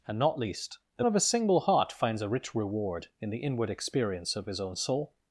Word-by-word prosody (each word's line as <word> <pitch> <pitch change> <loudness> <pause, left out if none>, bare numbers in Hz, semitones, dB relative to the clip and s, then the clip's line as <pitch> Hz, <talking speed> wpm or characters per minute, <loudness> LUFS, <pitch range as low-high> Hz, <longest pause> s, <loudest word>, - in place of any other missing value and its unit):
And - - -5
not - - +3
least, 475 - -5 0.2
the - - 0
of 230 -3 +4
a - - +6
single 205 -7 +5
heart 195 - +4
finds 110 -2 -1
a 105 - -3
rich 125 +2 -3
reward 100 -5 -3
in 110 - -6
the 115 - -4
inward 120 -5 -2
experience 100 -5 -1
of 105 - -6
his 100 -1 -5
own 95 -2 -5
soul. 140 +7 -1
110 Hz, 225 wpm, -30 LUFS, 100-145 Hz, 0.2 s, a